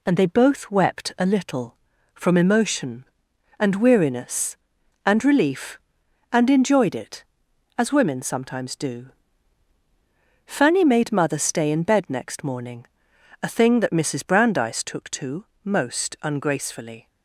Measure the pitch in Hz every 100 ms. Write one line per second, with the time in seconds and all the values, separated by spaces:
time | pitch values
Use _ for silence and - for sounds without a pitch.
0 | - 170 185 240 262 269 - 196 170 -
1 | - - 185 202 - 131 117 _ _ _
2 | _ _ 180 175 180 214 214 - 135 117
3 | - _ _ _ _ _ 208 196 247 240
4 | 151 123 120 - - - _ _ _ _
5 | 190 214 269 285 151 131 - - _ _
6 | _ _ _ 240 240 277 247 277 196 117
7 | 101 - _ _ _ _ _ - 139 -
8 | 156 127 120 131 131 131 127 - 143 120
9 | 127 _ _ _ _ _ _ _ _ _
10 | _ _ _ _ _ - 285 370 320 233
11 | 233 202 160 151 - - 151 156 170 214
12 | - 131 - - 147 123 120 120 123 _
13 | _ _ _ - 165 - 233 240 202 165
14 | 151 143 - 190 233 170 117 - - 143
15 | - - 135 156 - _ 196 196 127 -
16 | - - 151 147 147 139 - - 113 113
17 | _ _